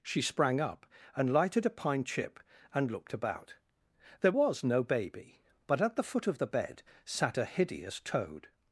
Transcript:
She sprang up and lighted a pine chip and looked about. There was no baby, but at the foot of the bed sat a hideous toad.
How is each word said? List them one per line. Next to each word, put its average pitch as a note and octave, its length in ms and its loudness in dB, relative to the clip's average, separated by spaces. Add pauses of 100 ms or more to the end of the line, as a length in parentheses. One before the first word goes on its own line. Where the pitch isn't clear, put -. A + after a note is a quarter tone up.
She - 180 -2
sprang C3 380 2
up C3 260 -6 (300)
and C3+ 160 2
lighted F#3 340 2
a A#3 40 2
pine C#3 340 -2
chip - 360 -6 (340)
and C#3 160 0
looked - 240 -8
about. G#2+ 420 -6 (680)
There F#3+ 100 6
was C4+ 340 2
no B2 200 4
baby, G#2+ 560 -4 (280)
but C#3+ 140 2
at A3+ 140 0
the C#4 80 0
foot - 240 -2
of E3+ 120 -2
the C3+ 80 0
bed - 360 -4 (220)
sat - 340 0
a A#2 80 0
hideous F#2 540 -2
toad. E2 480 -6 (240)